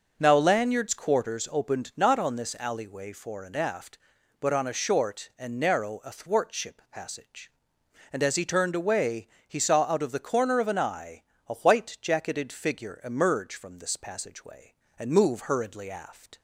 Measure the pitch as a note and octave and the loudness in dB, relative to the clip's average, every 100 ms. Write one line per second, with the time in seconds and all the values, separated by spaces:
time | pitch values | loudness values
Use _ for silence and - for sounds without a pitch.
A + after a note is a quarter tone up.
0 | _ _ D3+ D3 D#3+ G#3 A#3+ B3 A3+ - | _ _ 6 8 8 4 2 -2 -2 -4
1 | - C#3 A2+ A2+ - D3+ C#3 C3 A#2 - | 2 2 2 -6 -4 -4 0 -2 -4 2
2 | G3+ C4 D#3+ A#2+ A2+ - A#2+ A#2 G#2 G2 | 2 4 0 -4 -8 -6 -6 -6 -10 -12
3 | G2+ G2+ A#2 G#2 F#2 B2 D#3+ F2+ - - | -14 -12 -12 -10 -8 -4 -4 -6 -14 -20
4 | _ _ _ _ C#3 C#3 C3 A#2 - F#3 | _ _ _ _ 0 0 -2 -4 2 2
5 | A2 - - _ B2 A#2+ D#3+ D#3 G#2 G#2+ | 2 -6 -18 _ -10 -2 0 2 -2 -8
6 | C3 - E3+ G#3+ - - - _ _ - | -12 -16 -2 0 0 -8 -10 _ _ -14
7 | F2 - _ - - _ _ _ _ _ | -12 -14 _ -20 -20 _ _ _ _ _
8 | - C3+ C#3 D3+ E3+ F3+ F3+ F3 F3+ A3 | -12 0 0 0 0 0 0 0 0 2
9 | B2+ A2+ - _ _ D3+ - D3+ C#3+ D#3+ | 0 -2 -12 _ _ -4 4 4 4 0
10 | C#3+ C3+ - A#3 B3+ B3+ G#3+ G3 B2 F2 | -2 -4 -2 0 2 2 0 0 0 -2
11 | E2+ E2 _ _ - A#2 E3 A3+ - - | -12 -16 _ _ -12 4 6 6 2 -10
12 | - D#3+ - D3 C3+ - D#3+ C3 A2 F2+ | -2 0 0 -6 -6 -4 -4 -4 -10 -12
13 | B2 B2 F#3 B2+ F#2 - F#2+ F2+ F2 - | -8 0 2 2 -4 -14 -16 -12 -8 -8
14 | - - - - - - - _ _ _ | -8 -12 -12 -16 -18 -20 -20 _ _ _
15 | A#2+ E3+ F#3+ A2+ - C3+ G#2+ G#2 G2 F#2 | 2 4 4 0 -2 -2 -2 -10 -12 -12
16 | - - - - | -14 -20 -20 -20